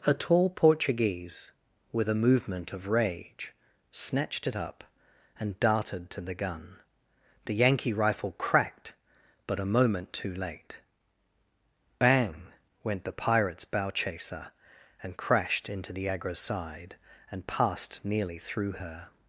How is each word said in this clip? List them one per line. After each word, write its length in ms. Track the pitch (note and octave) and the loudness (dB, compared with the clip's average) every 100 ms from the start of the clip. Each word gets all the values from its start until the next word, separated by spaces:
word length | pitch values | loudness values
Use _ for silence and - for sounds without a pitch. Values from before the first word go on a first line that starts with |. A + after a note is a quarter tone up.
A 120 | - | 2
tall 340 | C3+ - E3+ F3+ | 0 6 6 6
Portuguese, 1000 | - D#3+ D#3 - A#2 A2 F2 F2 - - _ _ _ _ | 8 8 8 2 2 0 0 -8 -12 -14 _ _ _ _
with 180 | A#2 G#2+ | 0 2
a 60 | |
movement 580 | G#2+ A#2 B2+ - F#2 E2 | 4 6 6 2 -6 -6
of 140 | F#2+ G2 | -8 0
rage, 640 | A2+ G#2+ F2 - - - _ _ _ _ | 2 2 -2 -12 -14 -16 _ _ _ _
snatched 560 | - - C3 D3+ - C#3 | -8 -2 -2 -2 -4 -4
it 80 | |
up, 280 | A2 E2 - - _ _ _ _ - | -4 -6 -10 -20 _ _ _ _ -6
and 200 | G#2+ F#2+ | -6 2
darted 500 | A2+ A2 - F#2 F2 | 4 4 0 -8 -8
to 120 | - | -10
the 120 | F2+ | -8
gun; 440 | F2+ F#2+ E2 E2 - _ _ _ _ _ _ | -6 -6 -6 -12 -20 _ _ _ _ _ _
the 80 | - | -6
Yankee 400 | G#2 B2 C3+ B2+ | 4 4 4 0
rifle 380 | G#2 G#2+ G2+ G2 | 2 0 0 -6
cracked, 600 | - - D3+ - - - - _ _ _ _ | -6 2 4 2 -8 -18 -18 _ _ _ _
but 140 | - F#2+ | -4 -2
a 140 | G2 | 2
moment 380 | A2+ B2 F#2+ F#2 | 4 4 2 -6
too 220 | - G2+ | -8 -6
late. 480 | F2+ F#2 D2+ _ - _ _ _ _ _ _ _ _ _ _ _ _ | -6 -6 -8 _ -20 _ _ _ _ _ _ _ _ _ _ _ _
Bang! 480 | B2 C3 G#2+ D#2 - - _ _ | 4 4 2 -6 -18 -20 _ _
went 200 | A2+ G2 | -4 -4
the 100 | F#2+ | -6
pirate's 520 | - - A2+ G2 D#2+ | -4 2 4 2 -4
bow 260 | - G#2+ G2 | -6 -4 -2
chaser, 560 | - - E2+ - E2 - _ _ - _ _ | -4 -4 -6 -10 -12 -14 _ _ -20 _ _
and 140 | F#2+ - | -12 -10
crashed 520 | - A#2 F#2 - - | -4 -4 -2 -4 -4
into 240 | G2 F#2 | -10 -8
the 160 | F#2+ F#2+ | -6 -4
Agra's 320 | F#2+ F#2+ F2 | -4 -6 -6
side, 560 | - G2+ D#2+ D#2 F2 - _ - - | -6 -6 -6 -12 -16 -20 _ -20 -12
and 160 | G2 - | -10 -8
passed 540 | - A2+ F2+ - - G2+ | 0 0 0 -8 -8 -4
nearly 320 | G#2+ F#2 E2+ | -2 -2 -6
through 340 | - - G2+ F#2+ | -8 -6 -6 -6
her. 300 | F2 E2 E2+ _ | -10 -12 -16 _